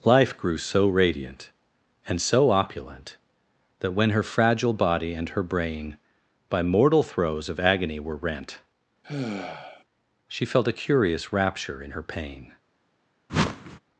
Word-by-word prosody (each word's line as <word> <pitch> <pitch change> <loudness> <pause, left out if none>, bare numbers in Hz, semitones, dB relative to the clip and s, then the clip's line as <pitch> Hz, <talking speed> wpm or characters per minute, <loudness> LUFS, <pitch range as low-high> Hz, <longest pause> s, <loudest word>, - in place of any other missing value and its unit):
Life 125 +2 +6
grew 85 -4 -2
so 100 +5 +2
radiant, 80 -9 0 0.6
and 90 - -2
so 125 +10 +5
opulent, 95 0 -2 0.6
That 95 - -2
when 110 +3 +3
her 105 0 +1
fragile 115 +2 +2
body 85 -4 0
and 85 0 -6
her 100 - -2
brain 80 -4 -4 0.5
By 85 - 0
mortal 145 - +5
throes 80 -4 -3
of - - -6
agony 90 -4 +2
were 80 +1 -7
rent, 75 -3 -7 1.7
She - - -4
felt - - +1
a - - +2
curious 80 -1 0
rapture 95 -8 -1
in 70 0 -14
her - - -9
pain. 70 -5 -11
90 Hz, 130 wpm, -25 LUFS, 80-100 Hz, 1.7 s, Life